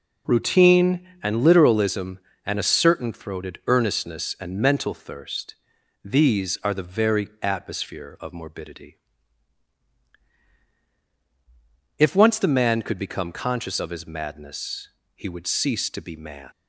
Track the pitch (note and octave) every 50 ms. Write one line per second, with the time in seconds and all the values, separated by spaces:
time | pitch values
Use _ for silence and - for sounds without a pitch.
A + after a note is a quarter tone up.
0 | _ _ _ _ _ - B2 A2+ - - - F#3 F3+ F3+ F3+ F3+ F3+ F3+ F#3 F3+
1 | - - - - - G#2+ G#2+ A2+ B2+ D#3+ F3 F3 D#3 B2+ A2 G#2+ G2+ F#2+ - G#2
2 | F#2 F#2+ F#2 - _ _ _ _ _ G#2 G#2 G2+ G2 - - - - E3+ E3+ -
3 | B2+ A#2 G#2 - - G#2+ G2 F#2 F2+ F#2 F2 - _ - B2 B2+ A#2 G#2 - -
4 | - G2 D#2+ D#2+ - - - _ F#2+ F2 F#2 G2+ A#2 C3+ C#3+ C3 - G#2+ F2 -
5 | _ - D#2 C#2+ C#2 - - - - - - _ _ _ _ _ _ _ _ _
6 | _ G2+ G#2+ C#3+ D#3 C#3 A2 G2 F#2+ F2+ - - - G2+ G2 F#2+ F2+ F2+ F2+ A2
7 | A2 A2 A2 G#2 G#2 - _ _ - G2+ G2 F#2 - - E2 - - - E2+ D2+
8 | C#2+ C#2+ D#2+ _ E2 D#2+ F2+ F2 E2 D2+ D2+ E2 D#2 D#2 D2 - D2+ D2 _ _
9 | _ _ _ _ _ _ _ _ _ _ _ _ _ _ _ _ _ _ _ _
10 | _ _ _ _ _ _ _ _ _ _ _ _ _ _ _ _ _ _ _ _
11 | _ _ _ _ _ _ _ _ _ _ - _ _ _ _ _ _ _ _ _
12 | D#3 D3 - F#3+ G#3 A3+ - - - E3 C#3 B2+ B2 A#2 A2+ A2+ G#2 - G#2+ F2+
13 | G2+ - - G2 F2+ F2 E2+ - - B2+ B2 A#2 - G2 - - F2+ E2 F2 E2
14 | D#2+ E2 D#2+ D#2 D#2 D2 D2 D#2 D2 D2 C#2+ - - - - - - _ _ _
15 | _ _ _ _ - F#2+ F2 F2 E2 - - - - D3 A#2+ G2+ - - - -
16 | D#2+ F2+ E2 D#2 D#2 D#2 D2 C#2+ C2+ B1+ _ _ _